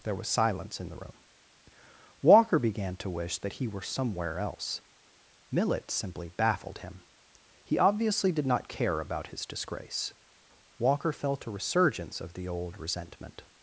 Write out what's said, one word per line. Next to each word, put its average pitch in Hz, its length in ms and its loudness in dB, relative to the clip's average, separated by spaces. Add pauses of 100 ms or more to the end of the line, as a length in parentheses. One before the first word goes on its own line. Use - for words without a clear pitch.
There 104 120 -2
was 98 120 -6
silence - 520 0
in - 100 -8
the - 80 -10
room. - 200 -12 (1040)
Walker 185 380 10
began 104 380 0
to 98 140 -4
wish 85 280 -4
that 101 140 -4
he 127 140 -4
were 101 140 -6
somewhere 87 580 -2
else: - 420 -4 (680)
Millet 160 400 0
simply 87 380 -6
baffled - 500 0
him. 90 260 -12 (600)
He 156 140 0
obviously 208 540 2
did 147 140 0
not 127 220 2
care 87 320 0
about 78 280 -6
his - 160 -10
disgrace. - 680 -8 (640)
Walker 139 340 2
felt - 340 -2
a 117 40 -6
resurgence 113 720 0
of 85 120 -8
the 90 160 -6
old 87 300 -4
resentment. - 640 -10 (200)